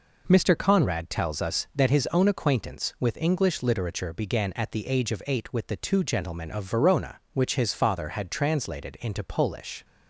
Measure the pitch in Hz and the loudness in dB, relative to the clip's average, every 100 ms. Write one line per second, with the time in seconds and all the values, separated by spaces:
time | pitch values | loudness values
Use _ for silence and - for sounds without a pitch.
0 | _ _ - 180 - 170 - 202 107 82 | _ _ 4 4 6 2 4 4 2 0
1 | 82 - 82 76 82 - - - 135 143 | -4 -2 -2 -2 -4 -4 -6 0 2 2
2 | - 170 196 196 - 135 - - - - | 2 2 2 2 0 0 -2 -8 -10 -2
3 | 123 - 165 180 190 - 123 107 90 - | -2 0 0 2 2 2 0 2 0 -2
4 | 87 85 104 117 98 104 110 113 117 131 | -6 -4 0 0 0 -2 -2 -4 0 0
5 | 120 104 - 131 - 117 - 101 - 196 | 0 -4 -2 -4 -2 -6 -2 -6 0 0
6 | 160 107 85 85 82 107 95 117 156 160 | 2 -2 -2 -6 -6 -6 -2 4 4 4
7 | 82 - _ 139 131 - 117 - 120 92 | 0 -12 _ -2 0 0 -2 2 0 0
8 | 78 - 95 - 147 156 - 71 - - | -4 -6 -6 -2 0 0 -4 -8 -10 -8
9 | 117 104 - - 147 - - - - _ | -6 -4 -4 -2 -2 -2 -12 -14 -18 _